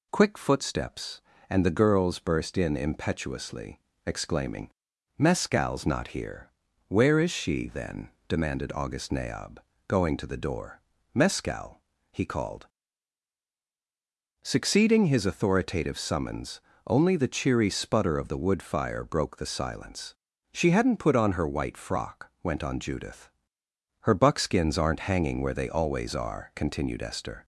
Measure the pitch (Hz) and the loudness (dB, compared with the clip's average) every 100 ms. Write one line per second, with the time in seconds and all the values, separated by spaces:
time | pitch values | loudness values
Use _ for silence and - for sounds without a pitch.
0 | _ - 208 - - 139 - - 62 - | _ 2 2 2 0 2 2 -4 -4 -8
1 | - - _ _ _ 95 90 85 107 98 | -12 -14 _ _ _ 2 4 4 6 6
2 | 90 82 - 80 76 - 85 69 73 76 | 4 0 0 0 0 0 0 0 -2 -2
3 | - 87 - 62 - 60 52 - _ _ | -4 -4 -6 -8 -10 -12 -12 -16 _ _
4 | - - - 78 65 50 - _ _ _ | -8 -6 -2 -2 -2 -6 -12 _ _ _
5 | _ - 151 180 - 78 64 65 82 64 | _ 2 4 4 2 0 0 -2 0 -2
6 | 58 64 53 50 - _ _ _ _ 95 | -4 -8 -8 -10 -18 _ _ _ _ 4
7 | 135 156 170 - - 69 58 67 52 50 | 6 4 2 -2 -2 -2 -2 -8 -8 -10
8 | 53 _ _ 82 78 69 67 - 67 64 | -12 _ _ 0 0 -2 -4 -4 -4 -6
9 | - 69 62 53 50 57 _ _ - 98 | -4 -4 -4 -8 -12 -18 _ _ -2 2
10 | 85 69 62 64 73 58 50 - _ _ | 2 0 -4 -6 -4 -6 -10 -18 _ _
11 | _ 113 180 - - 55 50 - _ _ | _ 2 2 2 -6 -8 -10 -18 _ _
12 | _ - 90 71 55 52 - _ _ _ | _ -6 -4 -4 -6 -10 -18 _ _ _
13 | _ _ _ _ _ _ _ _ _ _ | _ _ _ _ _ _ _ _ _ _
14 | _ _ _ _ - 131 - 202 214 226 | _ _ _ _ -2 -2 2 4 6 6
15 | 185 135 95 - 104 95 87 87 73 67 | 6 4 0 0 2 2 2 -2 -2 -4
16 | - 80 60 57 64 - _ _ - 120 | -4 -2 -2 -6 -10 -14 _ _ 0 2
17 | 175 180 127 - 139 120 101 - - 113 | 4 2 0 0 2 4 2 0 0 0
18 | 95 71 60 71 87 92 - 80 64 57 | 2 0 -2 -2 0 0 -2 -4 -2 -6
19 | 60 80 71 - 67 - 62 53 50 - | -4 -2 -2 -4 -8 -6 -6 -8 -14 -14
20 | - _ _ _ _ - 175 185 254 220 | -16 _ _ _ _ 0 4 4 4 2
21 | 160 127 107 90 78 71 67 - - 73 | 2 4 2 2 -2 -2 -4 -6 -4 -4
22 | 53 - - _ - 76 73 64 - 64 | -4 -12 -20 _ -4 -2 -4 -4 -4 -6
23 | 50 - - _ _ _ _ _ _ _ | -8 -14 -20 _ _ _ _ _ _ _
24 | - 98 131 - - 95 80 82 80 71 | 2 6 6 4 0 2 2 2 0 0
25 | - 92 76 64 67 67 64 80 80 67 | 0 0 2 0 -2 -2 -2 -2 -2 -2
26 | 58 69 57 50 - - 76 - 67 53 | -4 -4 -6 -8 -12 -4 -4 -2 -4 -4
27 | 55 - - 55 | -8 -8 -10 -12